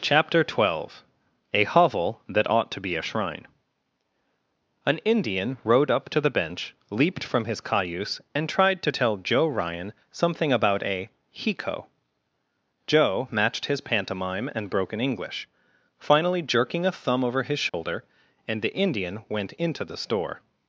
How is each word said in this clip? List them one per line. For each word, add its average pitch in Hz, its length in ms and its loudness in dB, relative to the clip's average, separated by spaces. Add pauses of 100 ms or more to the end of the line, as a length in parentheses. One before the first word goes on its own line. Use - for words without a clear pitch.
Chapter 156 400 4
twelve 90 600 -2 (500)
A 104 100 2
Hovel 110 640 2
That 104 220 0
Ought 113 220 2
To 101 100 -10
Be 92 140 -4
a 80 80 -4
Shrine 92 440 -6 (1400)
An 143 220 2
Indian 127 580 0
rode 127 280 4
up 127 180 0
to 151 120 0
the 143 100 0
bench, 87 440 -4 (140)
leaped 135 340 0
from 117 220 0
his 107 160 -4
cayuse 95 580 -4 (140)
and 151 160 -4
tried 190 320 2
to 151 100 0
tell 113 280 0
Joe 117 280 2
Ryan 92 460 -4 (180)
something 165 440 0
about 101 300 4
a 98 260 -4 (260)
"hiko." - 520 -4 (1000)
Joe 127 420 4
matched 107 360 0
his 139 160 -2
pantomime 95 760 -2
and 104 140 -4
broken 104 320 -2
English, 117 480 -6 (480)
finally 175 440 2
jerking 127 440 0
a 185 60 2
thumb 127 300 0
over 127 220 0
his 147 160 -4
shoulder 85 460 -4 (420)
and 110 140 -2
the 110 120 -2
Indian 107 540 -2
went 104 260 -2
into 170 300 -4
the 82 140 -10
store. 90 420 -4 (280)